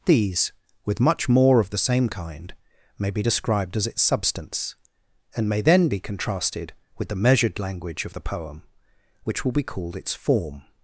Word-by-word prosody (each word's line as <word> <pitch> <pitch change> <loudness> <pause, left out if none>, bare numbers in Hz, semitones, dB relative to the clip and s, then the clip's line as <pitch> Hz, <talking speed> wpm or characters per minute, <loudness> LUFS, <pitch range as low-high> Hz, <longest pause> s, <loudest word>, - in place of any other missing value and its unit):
These, 110 - +3 0.3
with 105 +2 -3
much 150 +2 +2
more 130 0 +7
of 100 -4 0
the 100 - -6
same 125 +3 +2
kind, 85 -2 -10 0.4
may 100 0 -2
be 105 +1 -3
described 105 -3 0
as 105 - +1
its - - -2
substance, - - 0 0.6
and 110 -2 -1
may 105 0 0
then 170 - +6
be 100 - -2
contrasted 100 0 -4 0.2
with - - -6
the 105 - -4
measured 115 0 +3
language 90 -4 -6
of - - -11
the - - -10
poem, 80 0 -8 0.6
which - - -3
will 130 - 0
be 145 - +1
called 85 -9 -8
its - - -4
form. 70 -4 -2
105 Hz, 175 wpm, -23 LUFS, 90-125 Hz, 0.6 s, more